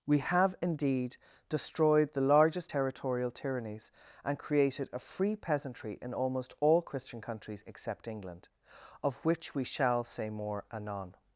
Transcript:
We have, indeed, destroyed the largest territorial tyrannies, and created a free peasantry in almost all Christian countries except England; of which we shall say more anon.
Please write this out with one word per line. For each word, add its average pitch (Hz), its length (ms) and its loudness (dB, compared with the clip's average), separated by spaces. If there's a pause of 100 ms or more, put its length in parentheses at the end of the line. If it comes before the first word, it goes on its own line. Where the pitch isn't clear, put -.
We 147 120 4
have, 185 420 2
indeed, 139 560 0 (300)
destroyed 151 640 4
the 139 80 0
largest 156 500 4
territorial 131 640 -2
tyrannies, 117 600 -6 (320)
and 143 160 -2
created 143 540 2
a 123 60 -6
free 208 360 -2
peasantry 139 680 -4
in 123 140 -8
almost 127 460 -2
all 160 220 6
Christian 131 400 -8
countries 110 440 -8
except - 420 -8
England; 95 420 -10 (520)
of - 240 -4
which 165 300 0
we 139 80 0
shall 123 400 2
say 110 260 -6
more 104 420 -4
anon. 101 440 -8 (220)